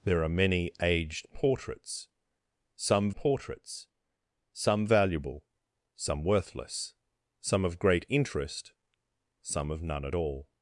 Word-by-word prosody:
There 90 -4 +3
are 80 - 0
many 90 0 +3
aged 85 -2 +1
portraits 135 -4 -2 0.7
some 100 0 +3
portraits 140 +3 -3 0.7
some 105 0 +2
valuable, 95 - +3 0.5
some 75 +1 -3
worthless; 100 +1 -1 0.5
some 95 -2 +2
of 85 -1 -3
great 90 -4 +4
interest, 140 -1 -1 0.7
some 75 0 -3
of 80 +1 -5
none 75 -4 -4
at 70 - -4
all. 70 -5 -3
90 Hz, 115 wpm, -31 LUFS, 80-100 Hz, 0.7 s, great